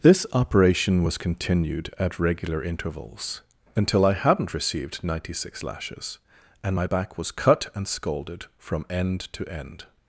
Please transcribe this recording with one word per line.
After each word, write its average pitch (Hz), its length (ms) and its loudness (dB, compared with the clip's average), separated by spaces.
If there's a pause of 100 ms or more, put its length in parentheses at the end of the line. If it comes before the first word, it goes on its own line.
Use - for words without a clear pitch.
This 180 320 8
operation 92 680 4
was 82 160 0
continued 82 800 -2
at 90 180 -2
regular 82 460 -2
intervals, 78 800 -8 (340)
until 98 300 4
I 98 80 6
hadn't 131 400 0
received - 500 -6
ninety 82 300 -6
six - 280 -12
lashes, - 580 -12 (440)
and 95 140 0
my 90 100 0
back 92 340 -2
was - 140 -6
cut - 460 2
and 98 100 -6
scalded 76 600 -6 (120)
from - 320 -6
end 92 300 -2 (140)
to - 120 -8
end. 78 380 -12 (240)